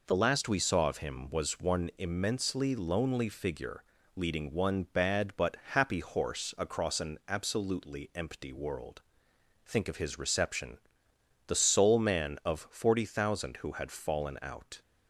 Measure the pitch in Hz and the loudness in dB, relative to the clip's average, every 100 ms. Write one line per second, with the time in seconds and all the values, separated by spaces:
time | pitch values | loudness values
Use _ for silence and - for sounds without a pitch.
0 | - 95 117 139 - 95 - 92 78 - | 2 2 4 2 0 0 4 4 4 0
1 | 78 65 67 80 73 - 90 90 85 - | -8 -8 -4 -2 -2 -2 0 2 0 -4
2 | 90 87 98 127 - 131 135 120 82 92 | -4 0 0 0 -2 0 -2 0 0 2
3 | 131 123 113 - 98 76 62 - _ _ | 2 0 -2 -2 -4 -4 -8 -10 _ _
4 | _ - 85 78 73 80 95 98 87 95 | _ -2 -2 0 -4 0 2 2 0 2
5 | 92 101 101 - 85 - - 135 135 87 | 2 2 -2 0 0 0 -2 0 2 -2
6 | - - 64 - - - 87 - 80 - | -2 -2 -2 -4 -8 -6 -6 -2 -2 -2
7 | 80 76 - 101 - 110 95 92 76 71 | -4 -8 -6 -4 -2 -2 -2 -4 -4 -12
8 | 73 - 85 - 69 65 73 65 62 - | -8 -8 -8 -8 -12 -6 -6 -6 -8 -16
9 | _ _ _ _ _ _ - 113 92 80 | _ _ _ _ _ _ -4 -2 -2 -4
10 | 78 - 69 - 85 - 64 57 _ _ | -4 -4 -2 0 0 -2 -8 -14 _ _
11 | _ _ _ _ - 107 - - 101 113 | _ _ _ _ -2 2 6 8 8 8
12 | 107 90 73 73 - 80 - - 117 113 | 6 2 0 -2 -2 -4 -6 0 4 4
13 | 107 - 107 104 71 - 76 71 69 - | 0 -2 0 0 -6 -6 -8 -6 -8 -6
14 | - 76 73 67 67 62 - - _ _ | -2 -2 -2 -6 -10 -12 -14 -20 _ _